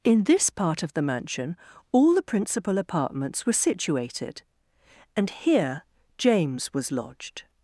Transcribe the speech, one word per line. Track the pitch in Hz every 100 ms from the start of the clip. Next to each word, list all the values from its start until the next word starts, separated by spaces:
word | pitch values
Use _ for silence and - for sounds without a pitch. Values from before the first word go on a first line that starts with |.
In | 247 226
this | 190 370 -
part | - 180 151
of | 160
the | -
mansion | 143 123 - - 131 175 - - _
all | 254 302
the | 349
principal | - 208 214 226 202 190
apartments | 190 170 135 135 135 - -
were |
situated, | 226 339 - - 139 120 - 123 - _ _ _ _ _ - _
and | - 196
here | - 330 285 139 135 _ _ _ -
James | 247 214 147 127 -
was | 139 127
lodged. | 131 110 - - - - _